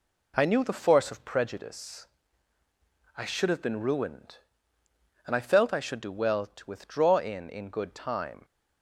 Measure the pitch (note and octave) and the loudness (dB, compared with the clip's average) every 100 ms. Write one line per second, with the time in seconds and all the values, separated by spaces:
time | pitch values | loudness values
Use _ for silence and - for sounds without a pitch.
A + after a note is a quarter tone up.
0 | _ _ _ - D3+ A#3+ B3 - - D3+ | _ _ _ 0 2 2 0 0 6 6
1 | - A2 - C3 A#2 G2+ - - - - | 6 -12 -4 -2 -2 -6 -12 -14 -14 -16
2 | - _ _ _ _ _ _ _ _ _ | -20 _ _ _ _ _ _ _ _ _
3 | _ - A#2 - F3+ E3+ B2 G#2+ A#2 C#3+ | _ -12 -8 -2 0 0 -2 -2 0 0
4 | G2+ C#2 - - _ _ _ _ _ _ | -2 -8 -20 -20 _ _ _ _ _ _
5 | _ _ - B2 - F#3+ A#3 D#3+ - A#2 | _ _ -4 -4 4 6 6 0 -4 -8
6 | G#2 G2 A2 G#2 G2+ - - F#2+ - C#3+ | -8 0 2 2 -2 -12 -14 -14 -10 2
7 | D#3+ F#3 G2+ G2 E2+ G#2 G2+ G#2+ F#2+ - | 4 4 0 -8 -10 -12 -8 -6 -6 -8
8 | - A2 D#2 G1+ _ _ _ _ | -6 -4 -6 -12 _ _ _ _